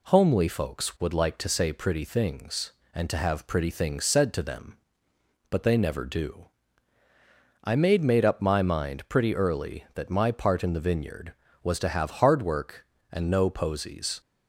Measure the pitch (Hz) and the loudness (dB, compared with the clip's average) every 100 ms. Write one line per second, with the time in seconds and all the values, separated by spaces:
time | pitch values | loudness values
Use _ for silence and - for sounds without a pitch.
0 | - 190 185 113 85 - 71 - - - | 6 6 6 4 2 -2 -8 -6 -8 -4
1 | 85 82 82 - - - 82 78 95 80 | -2 0 0 -2 -6 -2 -2 -2 -4 -4
2 | 73 120 101 67 53 - - _ _ - | -4 -2 -2 -4 -10 -10 -10 _ _ -6
3 | 82 76 85 78 - 92 85 - 80 73 | -4 -2 -2 -2 -2 -2 -2 -2 -4 -2
4 | - 143 135 - 80 62 - - _ _ | 0 2 2 -2 -6 -10 -14 -20 _ _
5 | _ _ _ _ _ 95 117 117 87 76 | _ _ _ _ _ 0 2 4 2 -2
6 | 64 85 76 - - _ _ _ _ _ | -4 -4 -4 -8 -20 _ _ _ _ _
7 | _ _ _ _ _ _ - 123 175 202 | _ _ _ _ _ _ -2 2 4 4
8 | 147 117 107 - 98 98 92 82 71 69 | 4 4 4 2 2 4 2 0 -2 -8
9 | - 131 113 - 95 76 73 78 - - | -2 0 0 0 0 0 -6 -10 -12 -12
10 | - 92 117 117 104 90 90 82 85 85 | -4 0 0 0 0 0 0 -2 0 -2
11 | 71 - 85 - _ _ 87 85 92 82 | -4 -12 -16 -18 _ _ -4 -2 -2 -2
12 | 78 - 131 151 90 76 71 - _ _ | -4 2 4 4 0 -4 -6 -16 _ _
13 | _ - 85 95 95 - 82 76 - - | _ -4 0 2 2 0 -4 -4 -10 -8
14 | - - _ _ | -8 -8 _ _